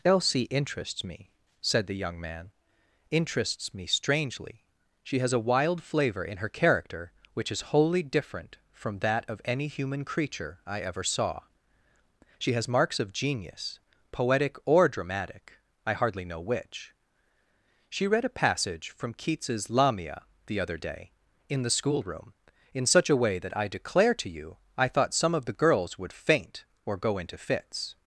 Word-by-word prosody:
"Elsie 180 -8 +5
interests 135 +3 -3
me," - - -13 0.3
said - - +3
the 100 - -6
young 85 -3 -6
man, 85 +2 -10 0.6
"interests 155 -7 0
me 95 -3 -11
strangely. 140 - 0 0.4
She 135 - -1
has 125 0 +1
a 120 -3 +1
wild 145 +8 +3
flavor 135 - 0
in - - -8
her - - -5
character 85 +1 +2 0.2
which - - -3
is - - -4
wholly 160 +5 +5
different 150 -2 -4 0.2
from 105 -2 -7
that 110 +3 0
of 110 -4 -8
any 125 +5 -1
human 140 -1 -4
creature 145 0 -4
I - - -5
ever - - -6
saw. - - 0 1.0
She 130 - +1
has 115 -1 -1
marks 125 0 +3
of 95 - -3
genius, 130 - -4 0.3
poetic 135 +3 +2
or 170 +4 +8
dramatic, 95 -4 -7 0.3
I - - +2
hardly 95 -2 -1
know 85 -2 -9
which. - - -5 0.9
She 195 - -1
read 220 +4 +3
a 255 - -5
passage - - +1
from 125 -3 -8
Keats's 125 - -3
'Lamia' 115 - +2 0.2
the - - -3
other - - -3
day, - - -9 0.4
in 140 -2 -1
the 120 - -2
schoolroom, 140 +4 0 0.4
in 130 -1 -3
such 180 0 +8
a 145 - +7
way 110 -7 +2
that 95 +1 -8
I 105 0 0
declare 200 - +3
to 100 - -5
you 80 -2 -13 0.2
I 130 - +6
thought 130 - +2
some 165 +1 +4
of 150 -6 -2
the - - -5
girls 150 - +3
would - - -9
faint - - +1 0.2
or 105 - -3
go 105 0 -1
into 85 - -10
fits. - - -4
125 Hz, 165 wpm, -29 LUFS, 100-150 Hz, 1.0 s, or